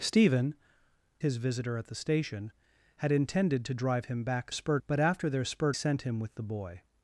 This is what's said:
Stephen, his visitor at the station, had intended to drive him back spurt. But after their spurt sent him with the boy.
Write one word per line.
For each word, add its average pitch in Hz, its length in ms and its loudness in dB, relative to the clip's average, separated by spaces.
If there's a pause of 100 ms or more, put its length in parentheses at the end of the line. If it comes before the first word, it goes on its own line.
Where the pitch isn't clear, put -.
Stephen, 143 540 4 (640)
his 135 180 0
visitor 120 420 -4
at 113 80 -10
the 117 80 -12
station, 113 580 -2 (440)
had 147 140 -2
intended 143 540 2
to 135 80 -6
drive 123 320 0
him 120 180 -4
back 123 300 -4
spurt. 147 380 -2
But 143 100 0
after 160 300 2
their 131 160 0
spurt 143 320 0
sent 139 320 0
him 117 160 -2
with 110 160 -6
the 117 80 -8
boy. 101 400 -8 (200)